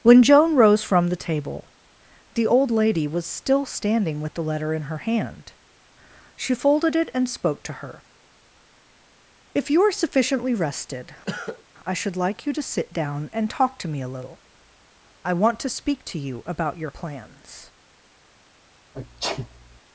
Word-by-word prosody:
When 245 +1 +11
Joan 295 +5 +7
rose 215 -4 +7
from 175 -4 +3
the 180 0 -4
table, 155 -4 -5 0.7
the 230 -2 +1
old 255 +2 +4
lady 220 -8 +2
was 170 +4 -3
still 270 +10 0
standing 205 - -1
with 155 0 -6
the 170 - -5
letter 155 0 -2
in 160 -1 -3
her 155 +2 -6
hand. 225 +6 -4 0.8
She 255 - -1
folded 295 +5 +3
it 330 0 +1
and 255 0 +1
spoke 245 - -3
to - - -9
her." - - -13 1.5
If 285 - -1
you 325 +5 +5
are 420 0 +5
sufficiently 265 - +1
rested, 145 - -5 0.7
I 185 - -2
should 195 -1 -3
like 185 +8 -2
you 290 - 0
to 300 - -4
sit 255 - -4
down 150 -3 -4
and 225 -1 -1
talk 260 +2 0
to 170 - -6
me 150 -3 -5
a 130 0 -7
little. 130 0 -13 0.8
I 180 +1 0
want 225 +5 +2
to 265 -3 -3
speak 285 -3 -3
to 170 - -6
you 135 -5 -8
about 165 -2 -4
your 155 -2 -7
plans." 140 -6 -13
210 Hz, 155 wpm, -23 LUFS, 155-260 Hz, 1.5 s, When